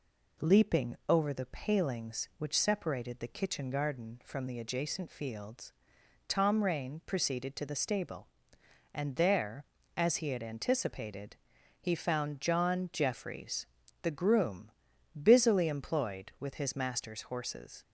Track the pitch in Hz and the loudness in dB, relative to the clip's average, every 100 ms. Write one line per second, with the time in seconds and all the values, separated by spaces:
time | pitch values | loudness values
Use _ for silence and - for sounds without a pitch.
0 | _ _ _ _ 160 208 214 156 120 - | _ _ _ _ 6 6 6 2 0 -6
1 | - 165 147 139 131 - - 208 156 117 | 2 4 4 -4 -8 -6 0 2 2 -2
2 | 113 113 - _ 147 - - 208 165 131 | -6 -8 -10 _ -2 0 2 0 -2 -4
3 | 123 120 120 - 196 - 131 135 151 127 | -4 -6 -8 -4 -4 -2 -2 0 -2 -4
4 | 113 117 - 139 131 120 113 127 147 - | -10 -12 -8 -6 -4 -6 -4 -4 -2 -6
5 | 170 - 143 107 104 117 - _ _ _ | -8 -6 -6 -6 -8 -12 -18 _ _ _
6 | _ _ - - 196 214 202 151 131 156 | _ _ -6 0 2 2 0 -2 -4 -8
7 | - 185 - 127 139 - 143 147 - - | -4 -2 0 -2 -4 -6 -6 -4 -2 -2
8 | 90 90 101 _ _ - _ - _ - | -2 -8 -12 _ _ -20 _ -20 _ -6
9 | 147 131 175 190 104 123 - _ _ - | -4 2 4 4 0 -8 -16 _ _ 0
10 | 170 - 156 123 113 113 - 262 156 - | 0 0 -2 -4 -4 -4 0 2 0 -4
11 | 107 98 104 - _ _ _ _ - 170 | -8 -8 -12 -16 _ _ _ _ -4 -2
12 | - 156 147 143 - 170 175 180 185 - | 0 0 -2 -2 0 2 2 0 -2 0
13 | 139 120 - 101 - - - _ - _ | 0 0 -10 -10 -8 -8 -8 _ -20 _
14 | 170 147 185 226 139 92 104 _ _ _ | -4 0 4 4 2 -4 -14 _ _ _
15 | _ 151 151 247 233 196 160 143 - 156 | _ 2 8 10 10 4 2 -2 0 0
16 | 113 95 95 - 139 - 139 139 127 123 | 0 -4 -12 -10 -10 -4 -4 -2 -2 -4
17 | - 107 - 123 117 123 - - _ | -6 -12 -8 -6 -6 -10 -12 -18 _